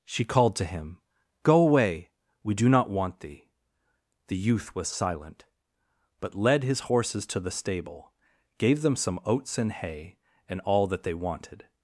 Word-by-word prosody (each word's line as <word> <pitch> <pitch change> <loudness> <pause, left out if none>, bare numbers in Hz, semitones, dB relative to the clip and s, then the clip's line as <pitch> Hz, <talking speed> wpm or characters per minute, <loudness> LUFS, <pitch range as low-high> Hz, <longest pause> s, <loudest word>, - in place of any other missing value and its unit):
She 120 - -3
called 120 -5 +4
to 95 - -2
him, 85 0 -11 0.4
"Go 160 +2 +8
away, 115 - +3 0.3
we 105 -1 -2
do 115 +4 +3
not 125 -3 +5
want 95 -2 -4
thee!" - - -17 0.8
The 95 - -4
youth 110 +3 -1
was - - -4
silent, 80 -4 -5 0.7
but - - -8
led 125 +9 +3
his 130 -2 -2
horses 120 -4 0
to - - -3
the 90 -1 -7
stable, 95 -3 -7 0.4
gave 145 +2 +3
them 155 -4 +2
some 90 -6 -2
oats 130 +5 -1
and 115 -3 -1
hay, 80 -3 -11 0.3
and 90 +1 -7
all 100 +1 +2
that 95 -1 -5
they - - -3
wanted. 85 0 -9
100 Hz, 165 wpm, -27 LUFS, 90-125 Hz, 0.8 s, Go